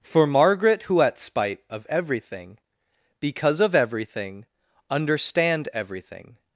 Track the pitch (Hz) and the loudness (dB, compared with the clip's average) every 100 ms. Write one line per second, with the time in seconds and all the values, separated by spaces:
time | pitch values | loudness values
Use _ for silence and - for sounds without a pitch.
0 | - 165 147 139 170 196 220 220 - 180 | 0 2 4 4 4 4 2 0 0 2
1 | 131 - - - 104 101 _ 107 - 156 | 2 0 -6 -2 -2 -4 _ -14 -4 -4
2 | 170 123 _ 95 90 107 _ _ _ _ | -2 -6 _ -16 -16 -20 _ _ _ _
3 | _ _ 147 - 151 156 208 170 117 113 | _ _ -8 0 0 2 2 2 0 -4
4 | 110 110 101 98 104 _ _ _ _ 143 | -6 -8 -10 -12 -20 _ _ _ _ -4
5 | 151 151 - 175 165 160 147 113 95 92 | -2 -2 0 0 0 -2 -4 -8 -8 -10
6 | - 92 - 120 _ | -12 -20 -20 _ _